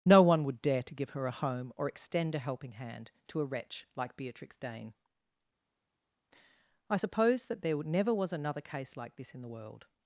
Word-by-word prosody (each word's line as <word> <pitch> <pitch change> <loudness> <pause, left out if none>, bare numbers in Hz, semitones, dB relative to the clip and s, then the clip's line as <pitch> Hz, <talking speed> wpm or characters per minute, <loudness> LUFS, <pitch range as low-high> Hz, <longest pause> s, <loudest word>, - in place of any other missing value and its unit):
No 190 0 +13
one 170 -3 +7
would 130 -5 -4
dare 135 -3 +3
to 160 - -14
give 140 -1 -5
her 135 -2 -3
a - - -2
home 125 -2 -4
or 145 - -1
extend 165 +2 -2
a 155 - -1
helping 130 -1 -6
hand 115 0 -12 0.2
to 160 - -4
a 150 - +1
wretch 135 -1 -6
like 125 -1 -5
Beatrix 125 -4 -11
Dane. 115 -4 -9 2.0
I 205 - +3
suppose 225 +5 +3
that 235 -2 -6
there 155 -3 +1
never 190 +9 +2
was 190 -4 0
another 150 -2 -3
case 135 -3 -8
like 120 -1 -11
this 130 -1 -13
in 125 - -12
the 120 - -11
world. 115 -2 -13
140 Hz, 195 wpm, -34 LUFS, 125-170 Hz, 2.0 s, No